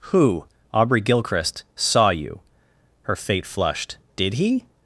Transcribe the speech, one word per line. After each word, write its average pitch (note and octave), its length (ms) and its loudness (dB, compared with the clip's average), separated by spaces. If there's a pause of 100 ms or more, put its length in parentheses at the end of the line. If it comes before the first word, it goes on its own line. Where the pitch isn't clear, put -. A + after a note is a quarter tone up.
"Who?" B2 400 2 (280)
"Aubrey A#2 280 2
Gilchrist A2 600 -2 (120)
saw A2 340 2
you." D#2 320 -6 (600)
Her G2+ 120 -4
fate F#2+ 300 -4
flushed. - 520 -4 (180)
"Did G2 200 0
he?" A3+ 300 -2 (200)